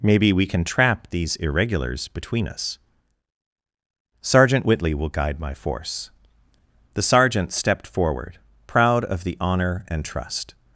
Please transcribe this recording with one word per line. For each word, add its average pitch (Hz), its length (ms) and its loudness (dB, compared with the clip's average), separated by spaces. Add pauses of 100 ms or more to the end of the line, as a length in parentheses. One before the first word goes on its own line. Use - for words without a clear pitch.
Maybe 104 300 4
we 92 140 2
can 87 160 -2
trap 123 480 0
these 85 240 -2
irregulars 76 720 -2
between - 400 -6
us. - 320 -10 (1400)
Sergeant 131 440 4
Whitley 85 280 2
will 76 160 -2
guide 73 300 -4
my 73 140 -8
force." - 560 -8 (880)
The 104 80 -2
sergeant 123 500 2
stepped - 340 -2
forward, 76 520 -2 (280)
proud 120 380 2
of 90 180 -4
the 92 160 -4
honor 90 480 -2
and 78 160 -4
trust. - 520 -10 (200)